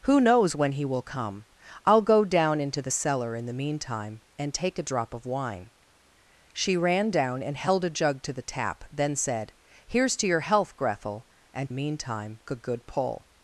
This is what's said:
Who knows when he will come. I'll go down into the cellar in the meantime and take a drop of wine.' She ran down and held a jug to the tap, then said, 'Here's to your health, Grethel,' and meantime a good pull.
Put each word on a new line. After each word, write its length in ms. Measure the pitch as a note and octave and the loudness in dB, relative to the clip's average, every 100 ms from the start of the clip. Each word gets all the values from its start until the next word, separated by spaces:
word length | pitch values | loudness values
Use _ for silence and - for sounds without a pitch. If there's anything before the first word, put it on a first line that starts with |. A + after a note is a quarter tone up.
Who 140 | - C#4+ | 6 6
knows 360 | A#3 A#3+ F#3 | 8 6 4
when 160 | D3+ C#3+ | 2 0
he 140 | C#3 | 0
will 180 | C#3+ B2+ | -2 -4
come. 420 | - C3+ A2 G2 - _ - - | -4 -6 -6 -8 -16 _ -20 -4
I'll 160 | - A3 | 4 4
go 240 | G#3 G#3+ | 6 4
down 340 | G3+ F3+ D#3 D3+ | 6 4 4 2
into 220 | C#3+ C#3+ | 0 -4
the 100 | C3 | -4
cellar 460 | - D3+ C3+ A#2 A#2 | -2 0 0 -2 -6
in 100 | A#2+ | -6
the 80 | |
meantime 680 | B2 C#3+ D3+ C3 A2 G#2 A2 _ - | -6 -4 -4 -6 -6 -6 -12 _ -8
and 160 | D3 | -6
take 260 | - F#3 F3+ | -2 -4 -4
a 40 | |
drop 300 | D3+ C3 A2+ | -4 -2 -4
of 120 | A#2+ B2+ | -8 -6
wine.' 460 | C3 B2+ F#2+ F2+ _ _ _ _ _ _ _ _ | -4 -4 -8 -14 _ _ _ _ _ _ _ _
She 240 | - - F3+ | -4 0 2
ran 340 | F3 F3+ A3 | 4 2 2
down 320 | F3+ C3 B2+ | 2 0 -2
and 140 | C3+ D3 | -4 -2
held 260 | F#3+ F#3+ | 0 2
a 60 | F3 | 0
jug 320 | D3+ D#3 C3+ | 0 0 0
to 100 | - | -6
the 80 | C3 | -8
tap, 440 | - C3+ G#2+ - - | -8 -4 -4 -6 -10
then 240 | D3 D3 C#3+ | -2 -2 0
said, 360 | - A#2 G#2+ _ _ - - | -2 -4 -6 _ _ -20 -4
'Here's 300 | A#3 C4 - | 0 2 2
to 100 | G#3 | 2
your 120 | E3 | 2
health, 360 | D3+ G#3 F3 - | 4 2 2 -2
Grethel,' 500 | B2+ G2+ G#2 G#2 - _ _ | -2 -2 -8 -10 -14 _ _
and 160 | B2+ C3+ | -8 -6
meantime 680 | B2+ D3 D3+ C3 A2 G#2+ A2 - | -4 -4 -4 -6 -6 -8 -12 -10
a 60 | B2 | -8
good 300 | - A#2+ - | -4 -6 -4
pull. 400 | - B2+ A2+ _ _ | -4 -4 -6 _ _